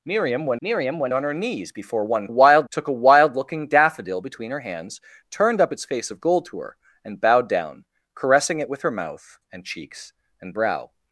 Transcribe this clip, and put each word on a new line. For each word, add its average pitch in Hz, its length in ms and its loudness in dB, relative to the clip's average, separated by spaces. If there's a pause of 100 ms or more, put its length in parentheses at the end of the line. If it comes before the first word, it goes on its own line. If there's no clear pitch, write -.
Miriam 160 400 -2
went 123 160 -2
miriam 165 380 -4
went 127 160 -2
on 131 100 -2
her 147 100 -4
knees 160 380 -8
before 104 340 -6
one 107 220 -2
wild, 135 440 6
took - 180 -6
a 143 40 -4
wild 135 440 6
looking 147 320 -8
daffodil 123 520 0
between 117 300 -12
her 143 100 -8
hands, 92 400 -12 (300)
turned 220 300 0
up 165 140 2
its - 120 -10
face - 260 -6
of 104 100 -16
gold 175 260 0
to 95 140 -14
her, - 160 -14 (280)
and 104 160 -12
bowed 117 280 4
down, 80 360 -6 (300)
caressing 143 460 0
it 120 80 -8
with 139 140 -10
her 160 80 -4
mouth 82 480 -12 (120)
and 92 140 -18
cheeks - 480 -16 (280)
and 90 140 -16
brow. 98 360 -4 (200)